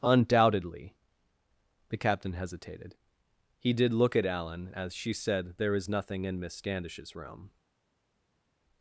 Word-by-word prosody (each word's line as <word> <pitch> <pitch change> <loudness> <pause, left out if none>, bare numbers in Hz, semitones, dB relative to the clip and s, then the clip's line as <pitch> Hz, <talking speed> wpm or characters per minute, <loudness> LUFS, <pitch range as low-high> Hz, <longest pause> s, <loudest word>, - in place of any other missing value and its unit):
"Undoubtedly." 115 -7 +4 0.9
The - - -5
captain 95 - 0
hesitated. 90 -1 -11 0.6
He 125 - +2
did 120 0 +3
look 120 +2 +4
at - - +4
Alan 90 0 -5
as 95 -1 -7
she 110 +5 -4
said: 90 -4 -3
"There 105 -2 +1
is 100 -2 -3
nothing 100 -2 -3
in 95 -1 -4
Miss 85 -1 -9
Standish's 90 -5 -7
room. - - -15
95 Hz, 130 wpm, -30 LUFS, 90-110 Hz, 0.9 s, Undoubtedly